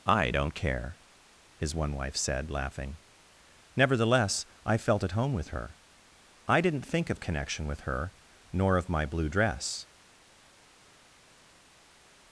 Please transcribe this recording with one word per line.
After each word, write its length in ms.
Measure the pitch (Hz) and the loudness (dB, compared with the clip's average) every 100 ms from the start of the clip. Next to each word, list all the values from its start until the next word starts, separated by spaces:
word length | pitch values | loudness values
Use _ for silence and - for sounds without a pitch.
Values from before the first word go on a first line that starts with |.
"I 260 | - 104 65 | 4 4 4
don't 240 | 69 76 | 2 0
care," 480 | - 78 64 60 - - - - - - - | 0 -2 -2 -6 -12 -20 -20 -20 -20 -20 -6
his 180 | 78 82 | -4 -2
one 180 | 76 | -2
wife 220 | 69 67 - | -2 -4 -4
said, 340 | - 67 78 | -2 -2 -2
laughing;', 460 | 71 67 - 69 73 - - - - - - - - | -4 -4 -6 -10 -10 -18 -20 -20 -20 -20 -20 -8 2
nevertheless, 720 | 131 131 113 127 101 - - - - | 2 4 4 4 2 -2 -8 -8 0
I 120 | 113 | 2
felt 260 | - 104 | 4 2
at 80 | 95 | 2
home 220 | 98 135 | 0 0
with 160 | 113 - | -2 -4
her. 280 | 69 58 - - - - - - - - | -8 -8 -14 -20 -20 -20 -20 -20 -12 0
I 140 | 135 | 2
didn't 240 | 175 147 - | 2 -2 -2
think 240 | 165 165 | -2 -2
of 100 | - | -4
connection 460 | - 78 69 - 76 | -2 -4 -4 -4 -4
with 160 | 73 | -4
her, 320 | - 65 82 - - - - | -4 -4 -4 -10 -20 -20 -6
nor 240 | 90 95 92 | 2 4 4
of 100 | 85 | 2
my 180 | 80 73 | -2 0
blue 220 | 80 78 | -2 0
dress. 600 | 90 107 67 - - - - - - - - - - - - - - - - - - - - - - - - - - - | 2 0 0 -6 -8 -12 -20 -20 -20 -20 -20 -20 -20 -20 -20 -20 -20 -20 -20 -20 -20 -20 -20 -20 -20 -20 -20 -20 -20 -20